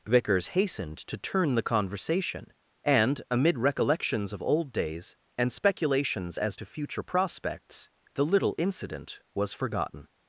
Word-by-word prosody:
Vickers 105 -6 +4
hastened 125 - 0
to - - -7
turn 165 -10 +1
the 115 - +3
conversation, 110 - -1 0.3
and, 120 +5 +4
amid 130 +4 +4
recollections 135 - +1
of 100 - -7
old 150 -3 +1
days, 80 -2 -3 0.2
and 125 0 +2
speculations 135 - +1
as 105 -1 -1
to 110 - -10
future 145 +9 -6
prospects, 185 0 -1 0.3
the 140 - +3
little 195 +5 +3
incident 185 +3 -3
was - - +1
forgotten. - - -4
130 Hz, 135 wpm, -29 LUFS, 105-165 Hz, 0.3 s, Vickers